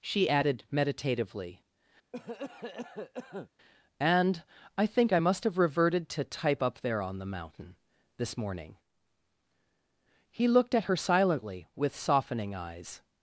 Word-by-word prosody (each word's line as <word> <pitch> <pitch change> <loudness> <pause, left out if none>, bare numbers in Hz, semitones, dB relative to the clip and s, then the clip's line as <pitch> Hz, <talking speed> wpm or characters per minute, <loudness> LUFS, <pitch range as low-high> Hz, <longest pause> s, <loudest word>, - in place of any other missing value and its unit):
She 200 -2 +1
added 140 -5 +2
meditatively, 120 -10 -2 2.4
"And 180 +1 +3 0.3
I 200 +2 +3
think 230 0 +2
I 180 - +6
must 180 +5 +2
have 225 -5 0
reverted 170 -1 +2
to 145 - -3
type 145 -2 -1
up 125 - -2
there 115 -4 -1
on 95 0 -6
the 95 - -10
mountain, 90 -5 -11 0.4
this 120 -2 -5
morning." 95 -9 -8 1.5
He 240 +1 +1
looked 245 0 +5
at 200 -5 +2
her 190 - +4
silently, 155 - +1
with 145 0 -1
softening 120 -9 0
eyes. 85 -1 -11
145 Hz, 120 wpm, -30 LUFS, -, 2.4 s, I